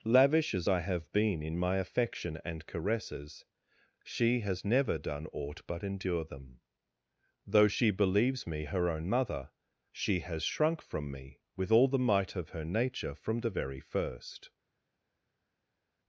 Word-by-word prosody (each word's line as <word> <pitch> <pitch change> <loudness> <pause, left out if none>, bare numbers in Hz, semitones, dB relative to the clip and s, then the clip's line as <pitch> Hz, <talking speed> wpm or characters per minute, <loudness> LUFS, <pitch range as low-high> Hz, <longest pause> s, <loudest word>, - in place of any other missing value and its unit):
Lavish 135 +6 +5
as 90 -3 -2
I 95 -2 +3
have 85 -1 -3
been 105 -6 +2
in 80 +2 -3
my 90 +2 +1
affection 95 -5 -2
and 80 -2 -6
caresses, 85 -6 -4 0.6
she 120 +1 +2
has 95 -4 -3
never 125 +5 +2
done 75 +2 -5
aught 75 +2 -6
but 85 +2 -5
endure 95 -4 -2
them. 65 -5 -13 0.8
Though 105 0 +6
she 110 +2 +3
believes 105 +5 +2
me 75 -2 -3
her 90 +2 0
own 80 +2 -2
mother, 120 - 0 0.4
she 95 -3 0
has 80 -1 -5
shrunk 155 - +1
from 75 -2 -5
me 65 -1 -11
with 95 +3 -3
all 120 +4 +8
the 135 0 +1
might 100 -6 +2
of 85 -4 -5
her 80 -2 -6
nature 120 +10 -1
from 110 +1 -3
the 115 - 0
very 65 -9 -4
first. 60 0 -5
95 Hz, 155 wpm, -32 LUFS, 80-115 Hz, 0.8 s, all